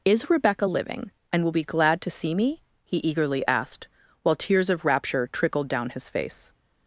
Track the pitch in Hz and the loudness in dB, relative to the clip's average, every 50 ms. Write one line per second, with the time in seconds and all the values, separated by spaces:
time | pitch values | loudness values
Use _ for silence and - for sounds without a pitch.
0 | _ 196 208 226 - - 339 311 - 214 202 - 202 190 170 139 - - - - | _ 4 2 2 2 0 0 4 4 2 2 2 -2 -2 0 -2 -4 -4 -8 -10
1 | - 196 _ _ _ _ - 175 170 165 165 165 151 - - 160 156 156 160 175 | -10 -12 _ _ _ _ 0 0 0 2 0 -2 -4 0 2 4 4 4 4 2
2 | - 175 - - - 156 160 190 226 269 311 - _ _ _ _ _ _ - 165 | -2 -6 -6 -4 -4 -2 0 2 0 0 -2 -4 _ _ _ _ _ _ -4 -2
3 | - 160 147 160 151 139 139 135 - - 127 117 110 - - - - _ _ _ | 0 0 0 0 0 0 0 0 2 2 2 0 0 -4 -10 -18 -18 _ _ _
4 | _ _ _ _ _ 170 156 - - - 196 190 185 185 185 160 - 151 131 139 | _ _ _ _ _ 0 0 0 0 2 2 2 2 0 -2 0 2 2 2 2
5 | - - - 135 123 123 - - - 156 - 147 143 131 135 120 120 123 - 127 | 0 -2 -2 -2 -2 -2 -2 -2 -2 0 0 -2 -2 -2 -2 -2 -2 -4 -6 -8
6 | - - _ - 67 - - - - - _ _ _ _ _ _ _ | -12 -4 _ -4 -4 -4 -8 -14 -16 -18 _ _ _ _ _ _ _